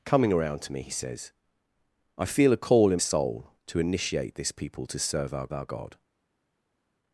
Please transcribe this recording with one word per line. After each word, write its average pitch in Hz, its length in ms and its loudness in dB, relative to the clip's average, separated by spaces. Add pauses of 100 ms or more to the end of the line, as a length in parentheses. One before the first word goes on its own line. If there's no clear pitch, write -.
Coming 123 300 4
around 76 300 0
to 71 100 -10
me, 67 80 -6
he 65 80 -14
says: - 420 -10 (840)
"I 90 80 -2
feel 139 280 6
a 107 40 4
call 107 340 6
in 87 80 2
soul 65 560 -2 (140)
to - 140 -2
initiate 82 560 -2
this - 160 -6
people 67 340 -10
to 71 120 -8
serve 69 360 -4
our 67 180 -6
our 67 140 -8
God. - 340 -10 (1160)